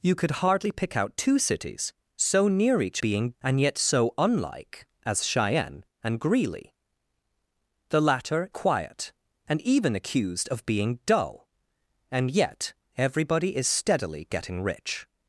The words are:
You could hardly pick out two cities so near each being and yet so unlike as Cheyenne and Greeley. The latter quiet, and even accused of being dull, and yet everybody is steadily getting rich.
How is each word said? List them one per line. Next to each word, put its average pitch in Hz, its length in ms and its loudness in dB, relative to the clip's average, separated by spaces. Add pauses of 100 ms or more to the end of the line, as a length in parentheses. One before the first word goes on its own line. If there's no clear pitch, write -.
You 180 140 4
could 165 160 0
hardly 190 400 2
pick - 260 -4
out 101 180 -2
two 269 220 2
cities - 560 -2 (220)
so 196 320 2
near 208 340 4
each - 220 -2
being 110 420 0
and 135 180 2
yet 139 160 2
so 120 400 2
unlike 156 680 -2 (180)
as 107 200 -2
Cheyenne 104 600 0 (180)
and 113 160 -2
Greeley. 160 540 -2 (1160)
The 156 120 2
latter 151 500 0
quiet, - 640 -4 (360)
and 151 140 0
even 226 320 2
accused 95 540 -2
of - 180 -6
being 110 400 0
dull, 196 420 0 (600)
and 127 200 0
yet - 440 -2 (220)
everybody 156 600 0
is 127 100 -2
steadily 82 640 -2
getting 90 340 -4
rich. - 440 -6 (220)